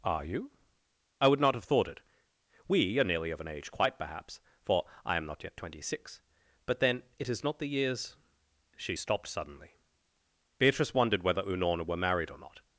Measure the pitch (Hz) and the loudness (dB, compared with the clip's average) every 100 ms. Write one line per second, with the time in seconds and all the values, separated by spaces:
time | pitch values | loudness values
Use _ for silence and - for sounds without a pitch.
0 | 95 80 76 117 269 _ _ _ _ _ | 0 -2 -2 -6 -6 _ _ _ _ _
1 | _ _ 139 139 143 120 - 135 92 - | _ _ 4 6 4 2 2 2 2 -6
2 | _ _ _ _ _ _ - 196 95 123 | _ _ _ _ _ _ 0 2 2 2
3 | 107 85 82 78 80 76 - - 95 - | 2 0 -2 -6 -8 -8 -12 0 -2 0
4 | 76 78 - - _ _ - 92 - - | -10 -10 -14 -20 _ _ 0 0 0 -12
5 | - 85 78 76 - - 85 78 - - | -4 -2 -2 -10 -12 -10 -12 -10 -8 -8
6 | - - _ _ _ _ - 120 131 123 | -8 -20 _ _ _ _ -4 2 2 2
7 | - _ 123 113 143 151 143 139 131 123 | -6 _ -4 -2 -2 -4 -4 0 0 -2
8 | - - _ _ _ _ _ - - 87 | -8 -14 _ _ _ _ _ -12 -6 -6
9 | - 107 - - 73 71 - _ _ _ | -2 -2 -2 -8 -10 -14 -20 _ _ _
10 | _ _ _ _ _ _ 131 139 151 131 | _ _ _ _ _ _ 2 4 0 2
11 | 117 104 90 90 98 90 87 85 82 85 | 4 4 2 0 0 0 2 0 -2 0
12 | 92 90 80 71 69 - _ | 2 0 -2 -10 -18 -20 _